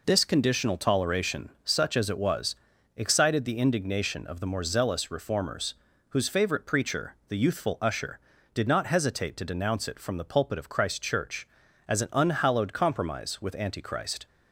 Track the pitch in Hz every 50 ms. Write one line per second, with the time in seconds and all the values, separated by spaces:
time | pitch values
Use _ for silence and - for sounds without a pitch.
0 | _ - 190 190 - - 185 147 113 127 123 - - 117 92 87 - 113 101 95
1 | 90 85 87 92 92 - - 71 - - - _ _ - - - 156 - - 127
2 | 104 98 98 98 101 98 82 58 60 - - _ _ _ _ _ _ _ _ -
3 | 110 - - - 151 156 156 151 120 123 113 117 123 135 117 110 95 95 98 101
4 | 101 - - - - - 85 85 98 92 95 95 87 82 95 117 127 120 90 85
5 | - - 82 80 - - 107 104 95 76 58 - - - - _ _ _ _ _
6 | _ _ - 135 120 - - 190 208 202 160 - - - - 139 131 - - 80
7 | 55 - - _ _ _ 104 101 117 170 - - - 110 90 - - 113 - -
8 | - - - - _ _ _ _ _ _ _ - 110 113 151 185 - - 165 180
9 | 151 127 - - 92 76 - - 95 87 90 87 95 107 113 107 - - - -
10 | - - 98 85 82 _ - 143 135 - 107 78 - - - - 107 95 - -
11 | - - - 98 65 - - - - _ _ _ _ _ _ _ _ - 110 104
12 | 113 - - 131 151 175 156 - - 135 123 117 107 95 - - 180 165 139 -
13 | 95 82 71 64 53 - - - 107 95 - - 107 95 - 87 - - - 58
14 | 57 - - - - _ _ _ _ _